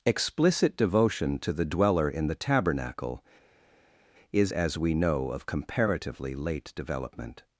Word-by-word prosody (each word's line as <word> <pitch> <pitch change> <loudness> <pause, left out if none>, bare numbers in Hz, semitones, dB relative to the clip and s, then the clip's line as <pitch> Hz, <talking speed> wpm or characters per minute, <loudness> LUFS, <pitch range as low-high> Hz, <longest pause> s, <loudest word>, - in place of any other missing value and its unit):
Explicit 170 0 +3
devotion 105 -9 +2
to - - -3
the 85 - -1
Dweller 85 -1 +3
in 75 +2 -3
the 75 - -1
Tabernacle, 70 - -1 1.1
is, 100 -2 +3
as 85 -3 -1
we 80 0 0
know, 80 -5 +1
of - - -7
comparatively 65 0 -2
late 75 +1 -5
development. 65 -2 -8
80 Hz, 125 wpm, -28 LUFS, 70-100 Hz, 1.1 s, Explicit